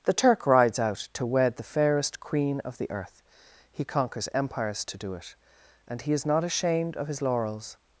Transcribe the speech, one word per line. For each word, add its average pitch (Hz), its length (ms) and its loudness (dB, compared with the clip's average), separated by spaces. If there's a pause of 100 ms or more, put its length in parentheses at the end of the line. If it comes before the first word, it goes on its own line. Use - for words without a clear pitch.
The - 80 2
Turk - 340 4
rides 127 320 8
out 110 340 -2
to - 120 -4
wed 127 320 2
the 110 60 -12
fairest 147 560 0
queen 143 420 -2
of - 180 -10
the - 100 -4
earth; - 320 -8 (500)
he 143 140 -6
conquers - 480 -4
empires 127 520 -4
to - 120 -12
do 95 160 -8
it; 85 220 -14 (520)
and 120 140 -8
he 147 100 -4
is 147 140 -2
not 156 180 2
ashamed 170 540 -2
of 147 100 -4
his 147 140 -6
laurels." 113 560 -2 (240)